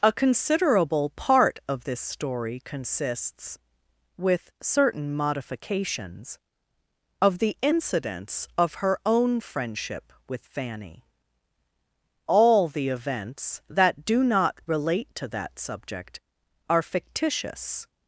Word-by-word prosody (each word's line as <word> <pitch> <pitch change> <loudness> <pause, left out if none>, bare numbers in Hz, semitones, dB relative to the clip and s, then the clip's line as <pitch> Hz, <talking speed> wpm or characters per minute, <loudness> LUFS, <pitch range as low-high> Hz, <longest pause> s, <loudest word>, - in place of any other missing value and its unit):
A 215 - +8
considerable 230 - +3
part 265 - +4
of 135 -3 -4
this 125 -2 -5
story 125 -4 -5
consists, 130 -2 -4 0.6
with 180 -1 0
certain 195 - +2
modifications, 145 - -4 0.8
of 195 -2 +5
the 220 -2 0
incidents 310 +5 -1
of 170 -2 +3
her 190 -1 0
own 235 +2 +3
friendship 115 - -6 0.2
with 130 -2 -8
Fanny. 110 - -9 1.2
All 215 -4 +7
the 145 -2 -3
events 125 -2 -5
that 185 -6 +3
do 235 +4 +3
not 210 -7 +2
relate 165 - -1
to - - -6
that - - -8
subject - - -9 0.5
are 165 0 +4
fictitious. 310 - -3
165 Hz, 105 wpm, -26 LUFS, 135-225 Hz, 1.2 s, A